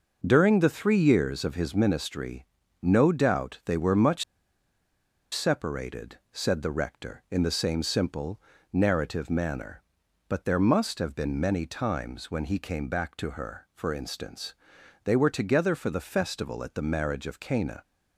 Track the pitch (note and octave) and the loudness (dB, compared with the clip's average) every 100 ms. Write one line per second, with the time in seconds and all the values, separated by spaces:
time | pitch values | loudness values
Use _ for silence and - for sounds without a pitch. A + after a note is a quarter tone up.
0 | _ _ F2+ C3 G3 G#3 D#3+ - G3+ G#3+ | _ _ 4 6 8 6 4 2 2 6
1 | D3 G#2+ C2+ C#2 E2 D2+ D#2+ G2 A2 D#2 | 6 6 4 -2 -4 -2 -2 2 2 2
2 | - D2 B1+ B1+ _ _ _ _ F2 G#2 | -4 -8 -10 -10 _ _ _ _ 4 6
3 | D#3 D3+ C3+ D#2 C2 - - E2+ F2+ G2 | 6 4 2 2 -4 -10 -4 0 4 4
4 | B2 E3+ - _ _ _ _ _ _ _ | 4 2 -8 _ _ _ _ _ _ _
5 | _ _ _ - F3 C#3+ D#2+ C#2 B1+ A1+ | _ _ _ -4 -2 0 -2 -6 -8 -10
6 | A#1+ - _ - - F2 D#2+ D2 C#2 _ | -14 -18 _ -4 -2 0 -2 -2 -4 _
7 | A#1 - _ F#2 E2 - F2 E2 D#2 G#2+ | -14 -14 _ 0 2 0 0 0 0 0
8 | F2+ D2+ D2 G#2+ _ _ _ F2+ G2+ F2 | 0 -4 -8 -10 _ _ _ 2 2 2
9 | D2 E2+ D2 E2+ E2+ C2+ - - _ _ | -2 -6 -2 -2 -2 -4 -10 -16 _ _
10 | _ _ _ F#2+ - F2+ G2+ F#3 A3 - | _ _ _ -4 0 2 4 4 0 -4
11 | E2 C#2 D2 C#2 F2 F#2+ D#2+ - A#2 D#2+ | -6 -4 -4 -2 0 -2 -4 -6 -4 -4
12 | A#1+ B1 - E2 D2 G2 - D#2+ C#2 F2 | -6 -12 -8 -6 -4 -6 -4 -6 -4 -4
13 | E2 - D#2 D2 A#1 - _ _ - C#2+ | -6 -8 -8 -8 -10 -12 _ _ -6 -4
14 | B1 - - - - _ _ - - _ | -8 -10 -12 -12 -16 _ _ -20 -20 _
15 | - B2 D3 - G2 C#3 F3+ D#3+ G2+ E2+ | 0 2 2 0 0 2 2 -2 -4 -4
16 | - G3 F3+ - C#2 A#1 B1 - D2+ D#2+ | -2 -4 -4 -6 -8 -8 -8 -4 -2 -2
17 | D2+ C#2 D#2 - - B2 D#2 - _ _ | -2 -4 -8 -12 -4 -2 -2 -6 _ _
18 | _ | _